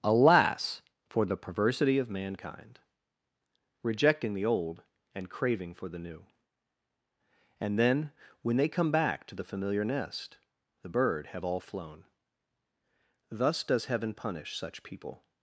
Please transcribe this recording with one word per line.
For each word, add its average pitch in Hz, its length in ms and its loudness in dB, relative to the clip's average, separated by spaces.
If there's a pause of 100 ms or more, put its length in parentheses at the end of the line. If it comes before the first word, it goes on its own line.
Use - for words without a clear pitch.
Alas! 127 760 6 (280)
for 110 160 2
the 92 120 -2
perversity 123 600 2
of 123 100 -4
mankind, 98 720 -10 (1040)
rejecting 117 500 2
the 98 120 -2
old 87 360 -2 (320)
and 92 160 -8
craving 98 440 -2
for 92 160 -10
the 85 100 -10
new? 85 260 -12 (1300)
And 104 180 -2
then 131 340 2 (300)
when 117 160 0
they 139 100 4
come 160 240 0
back 147 360 0
to - 80 -14
the 92 80 -6
familiar 101 420 -2
nest, - 540 -6 (420)
the 90 80 -12
bird 87 400 0
have 90 160 -8
all 90 160 -2
flown. 85 460 -12 (1200)
Thus 127 360 0
does 123 200 0
heaven 110 280 -2
punish 85 440 -8
such - 260 -10
people. - 400 -14 (200)